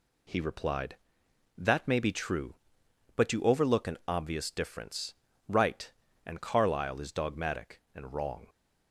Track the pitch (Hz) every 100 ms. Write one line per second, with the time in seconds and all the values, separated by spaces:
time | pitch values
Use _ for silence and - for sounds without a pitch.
0 | _ _ - 92 78 - 80 69 67 -
1 | _ _ _ _ _ - 90 143 - 123
2 | 113 - - 85 65 - _ _ _ _
3 | _ - 117 110 107 135 143 113 - 82
4 | - 87 80 80 - - 82 - 55 -
5 | - _ _ _ - 107 98 - - _
6 | _ _ - 82 - 117 104 73 69 65
7 | 73 - 76 71 80 - - - _ -
8 | 67 71 73 60 - _ _ _ _